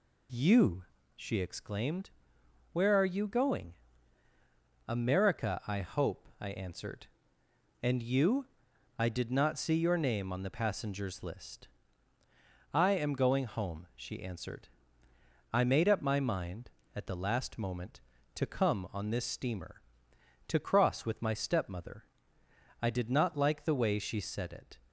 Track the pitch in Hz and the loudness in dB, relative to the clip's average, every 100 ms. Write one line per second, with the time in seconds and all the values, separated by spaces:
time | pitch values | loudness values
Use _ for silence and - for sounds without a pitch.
0 | _ _ _ 120 147 240 139 90 - _ | _ _ _ 0 6 6 6 2 -12 _
1 | _ - - 110 90 - - 104 127 175 | _ -16 -2 -2 -2 -6 -8 -4 -2 -4
2 | - - _ _ _ _ _ 170 202 202 | -8 -18 _ _ _ _ _ 0 2 4
3 | 190 185 208 240 277 143 87 - _ _ | 2 0 0 2 2 0 -4 -16 _ _
4 | _ _ _ _ _ _ _ _ - 120 | _ _ _ _ _ _ _ _ -4 0
5 | 120 156 208 156 107 92 - 101 95 - | 2 4 4 2 -2 -2 -2 -4 -2 2
6 | 131 90 - - 104 98 92 87 104 - | 0 0 -14 -10 -8 -6 -8 -8 -10 -10
7 | - _ _ _ _ _ _ _ 123 127 | -16 _ _ _ _ _ _ _ -2 0
8 | 117 127 165 262 262 _ _ _ _ - | 0 2 4 2 -4 _ _ _ _ -2
9 | 117 117 117 131 147 147 - 160 165 175 | -2 0 0 2 0 0 0 2 2 2
10 | 143 110 95 92 95 - 113 98 110 98 | 2 0 -2 -4 -6 -2 -2 -2 -6 -4
11 | 98 - 90 95 - - - _ _ _ | -6 -6 -8 -8 -14 -18 -20 _ _ _
12 | _ _ _ _ _ _ _ 147 185 196 | _ _ _ _ _ _ _ 2 2 2
13 | 147 135 127 135 123 - 95 80 90 - | 0 4 4 4 0 -2 -4 -4 -12 -18
14 | - 107 92 90 - 98 - _ _ _ | -10 -8 -8 -8 -8 -10 -14 _ _ _
15 | - _ _ _ _ 120 123 139 180 190 | -20 _ _ _ _ 0 4 4 4 2
16 | 143 139 131 95 87 101 - _ _ 104 | 2 2 2 0 -2 -6 -12 _ _ -10
17 | - 90 98 120 - - 98 90 90 - | -6 -4 0 -2 -2 -6 -4 -4 -8 -12
18 | - _ _ - 139 - 185 107 92 98 | -20 _ _ -4 -4 2 2 2 -2 -4
19 | 104 117 - - 127 107 80 - _ _ | -2 -2 -2 -6 -4 -4 -8 -16 _ _
20 | _ _ _ _ - 156 - 202 147 - | _ _ _ _ -2 -2 2 4 4 2
21 | - - 113 110 - 170 - 92 - 107 | -6 -2 -2 -2 0 0 0 -8 -8 -14
22 | _ _ _ _ _ _ - - 120 117 | _ _ _ _ _ _ -20 -4 -2 0
23 | 113 135 175 147 143 151 - 143 110 104 | 2 2 2 2 2 2 0 2 2 2
24 | - 107 - - 90 - - - _ | -2 -4 -4 -6 -6 -8 -16 -20 _